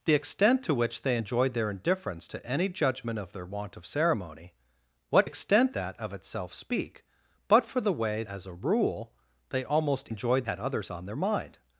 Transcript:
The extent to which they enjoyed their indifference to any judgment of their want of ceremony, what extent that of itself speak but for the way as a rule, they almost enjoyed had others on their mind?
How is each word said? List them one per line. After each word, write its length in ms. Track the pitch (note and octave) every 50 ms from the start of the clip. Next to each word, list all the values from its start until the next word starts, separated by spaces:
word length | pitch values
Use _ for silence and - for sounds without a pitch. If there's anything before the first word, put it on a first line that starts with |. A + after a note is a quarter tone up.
| _
The 80 | - D3+
extent 500 | C#3+ - - - - G3+ A3+ C4 B3+ -
to 100 | - D3
which 300 | A#2+ A#2+ A2+ - - -
they 140 | C3+ B2
enjoyed 380 | A#2 G#2+ - B2 A#2+ C3 C3 A2+
their 160 | A#2+ A2 G#2+
indifference 580 | G2 F#2 - D#3+ F#3+ F#3 - G#2 E2+ E2+ - -
to 160 | - - -
any 240 | A#2 B2+ D3+ F#3 G3+
judgment 500 | F3+ - D#3 C3 B2 - - A#2+ A2+ A2
of 120 | G2 F2+
their 140 | - G2 F2+
want 300 | F2+ G2+ G2+ G#2 G2 -
of 100 | F2+ -
ceremony, 680 | - - C#3+ D#3+ E3+ D3 G#2 F#2 E2 D2 D#2+ E2+ F2 _ _ _ _ _ _ _ _ _ _ _ _
what 180 | - F3 G3+
extent 500 | - - - - - F#3+ A3+ C4 B3+ -
that 260 | G2+ F#2 F#2 F#2 -
of 140 | A#2 G2 G2
itself 400 | F#2 - - - G#2+ F#2 F2 -
speak 500 | - - _ B3 A3+ G2+ D2+ - - _ _ _ _ _ _ _ _ _
but 180 | _ G#3 B3 A#3+
for 160 | - - B3+
the 100 | G3+ G#3
way 320 | E3 A#2 A2+ G#2+ G#2+ A2 A2+
as 180 | G#2+ G2+ G2 -
a 80 | F#2+
rule, 600 | F2 F2+ G#2 D3 G#3 A#3+ G#3 A2 F2 F#2 A#2 - _ _ _ _ _ _ _ _
they 160 | - C3 B2+
almost 440 | - D3 D#3+ D#3 D3 C#3 B2+ -
enjoyed 380 | - A2+ G#2 - A#2+ B2+ C3+
had 180 | A#2 - F#2 F2
others 320 | G#2 C3 - A2 G2+ -
on 140 | F2+ E2+ F2
their 100 | F#2+ G#2+
mind? 440 | C#3 F3+ G#3 A3 C3+ D#2+ D2 - _ _ _ _